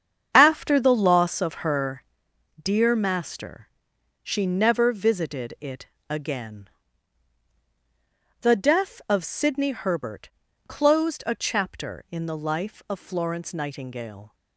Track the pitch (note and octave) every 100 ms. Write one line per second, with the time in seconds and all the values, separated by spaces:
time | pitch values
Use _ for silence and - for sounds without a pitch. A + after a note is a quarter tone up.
0 | _ _ _ A#3 D4+ D#4 - C#4+ B3 A#3+
1 | F#3+ F3 F3 - E3+ - E3 C#3+ C3+ C3+
2 | _ _ _ _ _ - F#3+ G#3 A#3 A#3
3 | G3+ F#3 - - F#2 - - _ _ _
4 | _ _ - - F#3 F3+ A3 A#3 A#3+ G#3+
5 | G#3+ F#3+ D#3+ C#3+ B2 - C#3+ B2+ - _
6 | _ D3+ C#3+ C3 A2 G#2 G2+ _ _ _
7 | _ _ _ _ _ _ _ _ _ _
8 | _ _ _ _ A#3+ A3+ C4 E4+ G4 -
9 | - G3+ - - D4 C#4 C#4 A#3+ F#3+ E3+
10 | A2+ G#2 - _ _ _ - - D4 D#4
11 | D#4+ - - A#3 - G#3+ F#3+ - B2+ F2
12 | - E3+ E3 D#3 D3+ D#3 G#3 - _ G3
13 | - F3+ E3+ E3+ E3 E3 D3 C#3 C3 B2
14 | A2+ G2+ G#2+ _ _